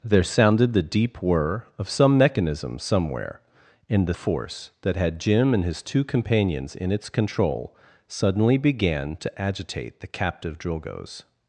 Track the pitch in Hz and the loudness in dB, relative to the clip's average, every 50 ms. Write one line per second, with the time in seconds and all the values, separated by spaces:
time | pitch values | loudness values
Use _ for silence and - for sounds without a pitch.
0 | - 113 104 95 87 - - - 113 107 107 107 123 123 113 98 80 78 - 107 | 2 4 4 4 4 4 4 6 6 6 6 6 4 4 4 0 0 2 0 0
1 | 113 120 - - 92 90 87 80 76 80 92 120 - _ _ - 101 - - - | 0 0 -2 -4 0 2 2 2 2 0 -4 -6 -8 _ _ -10 -8 -8 2 2
2 | 143 135 139 135 131 151 - 107 90 78 73 78 - 62 60 - - - 110 95 | 4 4 6 6 4 4 2 0 0 0 -2 -4 -6 -10 -10 -10 -4 0 0 0
3 | 85 76 65 58 50 50 50 - _ _ _ _ _ _ _ _ _ _ 110 101 | 0 -2 -4 -6 -8 -10 -12 -14 _ _ _ _ _ _ _ _ _ _ 0 2
4 | 92 82 85 - - - 85 65 55 - - - - - _ _ - 101 85 90 | 2 0 -2 -4 -2 -2 -2 -2 -4 -8 -12 -16 -16 -20 _ _ -4 -4 -2 0
5 | 92 85 80 80 - 107 104 110 127 135 123 101 87 87 80 - - - - 135 | -2 -2 -2 -2 0 2 4 4 4 2 2 2 0 -2 -4 -6 -10 -2 -2 -2
6 | 139 - - 123 110 - 117 107 101 95 78 67 67 69 - - 92 90 101 104 | 0 0 -2 -2 0 2 0 2 2 0 -2 -4 -6 -10 -8 -6 -4 -2 -2 -4
7 | - - - 117 107 98 - - 101 78 65 58 62 - _ _ _ _ _ _ | -6 -4 -2 -2 -2 -2 0 0 0 0 0 -4 -8 -12 _ _ _ _ _ _
8 | _ _ - - - 98 92 104 110 117 131 135 139 147 139 113 101 87 78 71 | _ _ -6 -2 0 0 2 4 4 4 2 2 2 0 0 2 0 0 0 -2
9 | 69 73 80 - - - - - 98 98 98 - 90 - - 82 60 57 - _ | -4 -6 -8 -8 -8 -10 -8 -4 -6 -6 -4 -6 -10 -10 -8 -8 -8 -10 -12 _
10 | - - - - 101 90 - - - 85 76 78 - 90 82 80 - 53 50 50 | -16 -16 -6 -4 -4 -4 -4 -6 -10 -10 -10 -6 -6 -6 -6 -6 -8 -10 -12 -12
11 | 50 - - - - _ _ _ _ | -14 -14 -16 -20 -20 _ _ _ _